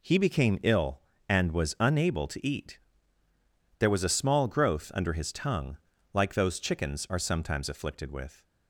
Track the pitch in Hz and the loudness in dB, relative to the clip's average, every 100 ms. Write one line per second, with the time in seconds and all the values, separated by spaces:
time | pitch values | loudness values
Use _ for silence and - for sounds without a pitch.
0 | - 185 190 - 120 95 - 107 71 - | 2 2 4 4 2 4 4 4 2 -4
1 | _ _ - 98 87 82 76 - 117 151 | _ _ 0 2 4 2 0 2 2 4
2 | 175 82 73 - 139 139 - - _ _ | 2 0 -6 -4 -4 -6 -10 -20 _ _
3 | _ _ _ _ _ _ _ _ 107 101 | _ _ _ _ _ _ _ _ 2 2
4 | 90 - 135 143 127 - 139 78 - - | 0 0 2 2 2 2 2 0 -4 -4
5 | 85 80 73 - 143 101 67 69 _ _ | -2 -2 -6 -6 -4 -4 -6 -12 _ _
6 | _ 101 98 - 92 - - 180 71 73 | _ 0 0 2 0 -2 -6 -4 -4 -6
7 | - 87 - 82 80 71 67 69 76 - | -4 -4 -2 -2 -2 -4 -6 -6 -8 -8
8 | 69 69 65 - _ _ | -10 -10 -12 -16 _ _